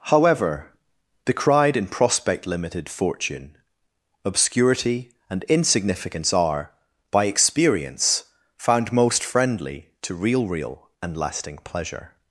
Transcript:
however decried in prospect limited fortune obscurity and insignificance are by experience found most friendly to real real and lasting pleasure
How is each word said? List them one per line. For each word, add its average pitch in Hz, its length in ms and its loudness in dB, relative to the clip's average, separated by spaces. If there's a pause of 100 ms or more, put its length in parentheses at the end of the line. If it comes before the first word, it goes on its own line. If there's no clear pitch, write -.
however 127 600 2 (580)
decried 143 520 4
in 101 100 -2
prospect - 600 0
limited 87 420 -6
fortune - 640 -6 (720)
obscurity 123 880 0 (180)
and 92 140 -6
insignificance 98 920 0
are 78 380 0 (400)
by 101 140 4
experience 98 1000 0 (340)
found 117 340 2
most 120 320 2
friendly 95 680 -2 (120)
to - 140 -8
real 113 320 0
real 73 420 -6 (120)
and 85 140 -6
lasting 76 420 -6
pleasure - 560 -10 (160)